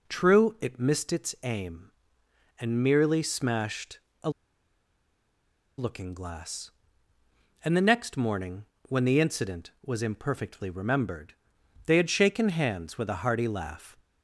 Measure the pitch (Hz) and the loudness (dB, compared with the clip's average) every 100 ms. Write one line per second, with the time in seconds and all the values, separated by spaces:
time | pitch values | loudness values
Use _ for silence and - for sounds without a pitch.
0 | _ - 180 202 220 - 127 123 127 151 | _ 2 6 8 6 0 -6 0 0 0
1 | - 170 - - 127 110 92 82 95 _ | -2 -4 -4 -8 -6 -4 -6 -10 -18 _
2 | _ _ _ _ _ _ 117 117 131 143 | _ _ _ _ _ _ -2 2 4 4
3 | 151 160 147 - 127 113 107 - - - | 4 2 -2 -2 0 0 -2 -8 -12 -18
4 | _ _ 160 - _ _ _ _ _ _ | _ _ -8 -8 _ _ _ _ _ _
5 | _ _ _ _ _ _ _ - 120 - | _ _ _ _ _ _ _ -6 -6 -6
6 | 92 90 90 82 80 - - _ _ _ | -10 -8 -10 -10 -12 -12 -14 _ _ _
7 | _ _ _ _ _ _ 156 175 196 233 | _ _ _ _ _ _ 0 4 4 4
8 | - 139 117 101 90 92 107 _ _ 131 | 0 -2 0 0 -4 -10 -16 _ _ 0
9 | 127 135 160 - 98 87 - _ - 117 | 4 4 2 0 -4 -6 -12 _ -6 -4
10 | 113 104 143 127 107 - 95 90 104 139 | -2 -4 -4 -4 -6 -8 -8 -6 -2 0
11 | 104 82 78 _ _ _ _ - - 165 | -2 -6 -14 _ _ _ _ -12 2 2
12 | 170 - 202 202 220 165 135 92 101 - | 2 2 2 2 0 2 -2 -2 -8 -6
13 | 107 92 120 117 117 101 78 71 - - | -4 -2 0 0 0 -2 -6 -12 -18 -20
14 | _ _ | _ _